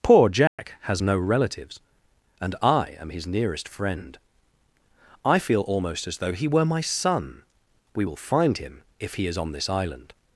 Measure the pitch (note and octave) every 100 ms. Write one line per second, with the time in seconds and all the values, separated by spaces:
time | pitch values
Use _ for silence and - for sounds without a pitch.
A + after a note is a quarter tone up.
0 | - A3+ A2 F#2+ D3+ - - - - F#2+
1 | G2 G2 F#2 B2 A#2+ - C#2 - _ _
2 | _ _ _ _ F#2 F#2 B2 D3+ F#2+ D2
3 | D#2 E2+ E2+ G2+ A2+ D2+ - - G2+ F2
4 | - - _ _ _ _ _ _ _ _
5 | - - C3 F3 - G#2+ G2+ G2 F2+ D#2+
6 | - - F2+ F2+ D3+ D#3 D#3+ D#3+ D#3+ -
7 | F#3 D#3+ D2+ - _ _ _ _ _ -
8 | F#2+ D2 - C#3+ E3 G#2+ D2 C#2+ _ _
9 | G#2 - F#2 F2 E2 D2 - F#2+ F2+ C2
10 | B1 - _